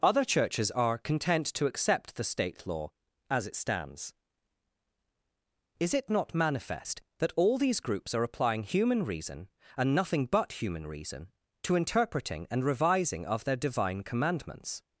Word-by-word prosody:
Other 275 -1 +6
churches 110 - +2
are 115 -2 +2
content 155 +5 +1
to 145 - +2
accept 135 - +1
the - - -3
state - - -2
law 80 -4 -5 0.4
as - - +1
it - - -8
stands. - - -4 1.6
Is 170 +1 +1
it 275 -3 0
not 205 -4 +1
manifest 155 -6 -1 0.2
that 165 - 0
all 210 +10 +5
these 260 -6 +3
groups 105 0 -3
are 115 - +2
applying 115 -1 0
human 215 - +2
reason, 80 - -6 0.3
and 130 +1 +3
nothing 155 -3 +2
but 125 - +1
human 85 -8 -5
reason, 75 +3 -9 0.3
to 180 - +3
interpreting 165 - 0
and 125 +3 0
revising 160 +5 +2
of 110 +1 -1
their 135 -1 +1
divine 120 -8 -1
commandments? 145 - -3
135 Hz, 150 wpm, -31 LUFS, 110-175 Hz, 1.6 s, Other